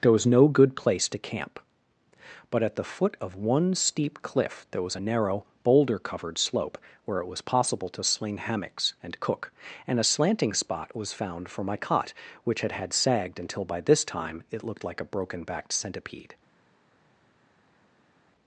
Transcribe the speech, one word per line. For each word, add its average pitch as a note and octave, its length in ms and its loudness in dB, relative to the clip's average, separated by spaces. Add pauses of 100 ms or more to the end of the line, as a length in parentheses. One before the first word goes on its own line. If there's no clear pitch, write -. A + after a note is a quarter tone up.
There A#2+ 100 8
was A2 140 6
no B2 220 8
good C3+ 280 6
place F#2+ 340 0
to - 100 -6
camp. - 400 -10 (880)
But A2+ 140 2
at G#2+ 120 -2
the F#2+ 80 -4
foot - 380 -2
of F#2 140 -8
one C#3 400 2
steep - 480 -2
cliff - 480 -2
there F#2+ 100 -2
was F#2 160 -4
a F#2+ 40 -8
narrow, G#2 480 0 (180)
boulder B2 340 6
covered E2+ 400 -8
slope E2+ 400 -2 (300)
where G2 120 -2
it F2 80 -4
was F2+ 140 -8
possible B2 480 0
to - 140 -8
sling G#2 340 -2
hammocks - 560 -4 (100)
and F2+ 180 -12
cook; - 320 -4 (340)
and B2 120 0
a A2 120 2
slanting D3+ 420 2
spot - 420 -6
was G#2+ 200 -6
found F2 340 -8
for - 140 -8
my G2+ 140 -2
cot, - 360 -2 (300)
which A#2 180 -2
had G#2+ 120 -2
had F#2+ 200 -8
sagged G#2 460 0
until F2+ 260 -6
by E2+ 160 -6
this D3 240 4
time - 460 -8
it A2+ 120 -8
looked G#2+ 220 -8
like F2 160 -8
a E2 100 -8
broken F#2 340 -6
backed E2 280 -8
centipede. - 640 -10 (2000)